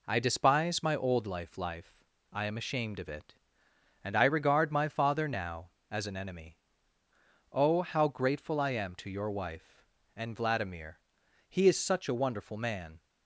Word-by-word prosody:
I 115 +1 +3
despise 145 +7 +4
my 155 -1 +1
old 125 -5 +1
life 90 -1 -8
life. 85 -2 -8 0.3
I 105 +1 -2
am 105 +1 -4
ashamed 115 -3 -3
of 90 - -8
it. 75 0 -12 0.7
And - - -6
I - - +8
regard 150 +1 +4
my 145 0 +2
father 145 +1 +1
now 85 - -6 0.2
as 105 0 -3
an 95 -2 -7
enemy. 85 -4 -10 0.9
Oh, 155 +6 +4
how 155 -3 +3
grateful 140 +3 -1
I 140 -1 +1
am 100 -7 -3
to 100 - -10
your 100 +2 -4
wife! 90 -5 -8 0.3
And 115 +1 -7
Vladimir. 105 -9 -2 0.5
He 190 +1 +4
is 180 - +7
such 185 -4 0
a 125 - +1
wonderful 120 -5 -3
man! 95 -9 -5
115 Hz, 165 wpm, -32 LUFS, 95-145 Hz, 0.9 s, I